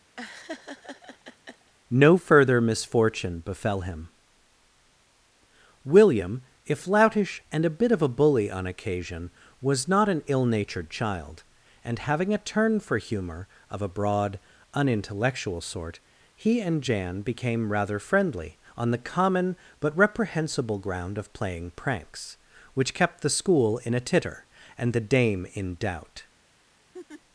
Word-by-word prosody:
No 145 +8 +8
further 140 -8 +6
misfortune 110 -5 0
befell 100 +2 -4
him. 85 -2 -11 1.7
William, 135 - +6 0.2
if 150 +4 -4
loutish 210 0 +3
and 155 +2 0
a 170 - +1
bit 235 +10 +1
of 220 - +3
a 150 - +4
bully 135 -5 +3
on 95 0 -7
occasion, 90 -1 -8 0.3
was 135 +2 0
not 205 +3 +5
an 175 -8 0
ill 130 -3 +1
natured 100 -7 -3
child; 85 -9 -6 0.4
and, 120 -1 -6
having 185 +8 0
a 210 0 -4
turn 215 0 +1
for - - -2
humor 90 -4 -8 0.2
of 100 - -9
a 100 - -4
broad, 100 +1 -2 0.4
unintellectual 115 -6 -2
sort, 85 -1 -9 0.3
he 225 +2 +1
and 165 -7 -2
Jan 100 -6 -3
became 115 -2 -3
rather 105 0 -1
friendly 165 - -1 0.2
on 120 0 -2
the 120 - 0
common, 185 +6 0 0.2
but 150 +1 -2
reprehensible 160 - 0
ground 95 0 -7
of 105 0 -9
playing 90 -1 -7
pranks, 85 - -7 0.4
which 135 - 0
kept 175 -1 0
the 150 - 0
school 120 - +3
in 115 0 -2
a 125 - 0
titter 125 - -1 0.3
and 120 0 -2
the 120 - 0
Dame 110 -5 +1
in 95 -4 -7
doubt. - - -8
120 Hz, 130 wpm, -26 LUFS, 100-160 Hz, 1.7 s, No